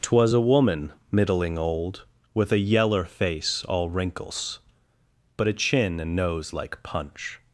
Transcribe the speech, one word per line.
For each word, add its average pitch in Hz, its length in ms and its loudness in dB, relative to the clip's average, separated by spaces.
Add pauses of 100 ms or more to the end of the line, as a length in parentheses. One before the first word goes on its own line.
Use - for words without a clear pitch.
"'Twas 117 320 4
a 120 80 4
woman, 117 520 2 (180)
middling 90 480 2
old, 82 460 -4 (300)
with 104 180 0
a 107 60 4
yeller 104 460 2
face - 600 -4
all 87 260 -2
wrinkles, 90 680 -6 (760)
but 107 120 0
a 107 40 2
chin 101 480 0
and 82 140 -4
nose 85 380 -2
like - 300 -8
Punch. - 580 -8 (140)